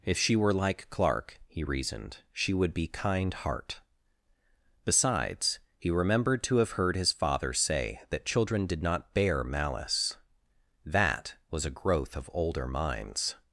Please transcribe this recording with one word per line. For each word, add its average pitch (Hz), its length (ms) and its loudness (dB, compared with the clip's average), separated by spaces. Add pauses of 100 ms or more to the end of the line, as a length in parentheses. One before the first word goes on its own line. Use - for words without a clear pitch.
If 92 140 0
she - 180 2
were 104 180 4
like 95 360 0
Clark, 69 580 0
he - 160 -4
reasoned, 65 580 -4 (120)
she - 220 -2
would 92 200 2
be 82 140 0
kind 95 460 -2
heart. - 480 -6 (1040)
Besides, 95 760 0 (180)
he 85 140 -2
remembered 113 520 2
to 123 140 2
have 113 140 4
heard 90 240 2
his 92 160 0
father 67 420 0
say 64 560 -2
that 76 160 -4
children 107 420 2
did 82 140 -2
not 85 320 -2
bear 87 300 2
malice: 67 760 -2 (680)
that 87 500 0 (160)
was 78 140 -2
a 78 60 -2
growth 73 440 0
of 71 180 -8
older 80 340 -2
minds. 64 680 -4 (180)